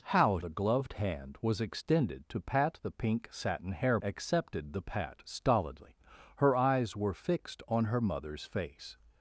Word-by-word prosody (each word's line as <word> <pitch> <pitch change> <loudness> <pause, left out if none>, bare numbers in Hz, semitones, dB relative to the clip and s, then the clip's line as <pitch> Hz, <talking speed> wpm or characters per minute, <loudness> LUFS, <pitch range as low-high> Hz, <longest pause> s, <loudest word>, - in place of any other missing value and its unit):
"How 100 -4 +5
the 85 0 -6
gloved 115 +10 0
hand 70 -9 -4
was 115 0 +1
extended 115 - 0
to - - -5
pat 140 +4 +1
the - - -5
pink 115 -1 -2
satin 95 +2 -3
hair 125 +3 +3
accepted 100 - -2
the - - -4
pat - - -5
stolidly. - - 0 0.4
Her 140 -2 +6
eyes 125 -4 +3
were 105 -1 0
fixed 175 - -3
on 115 -1 +2
her 120 +2 +1
mother's 75 -8 -3
face. - - -7
110 Hz, 155 wpm, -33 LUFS, 95-130 Hz, 0.4 s, Her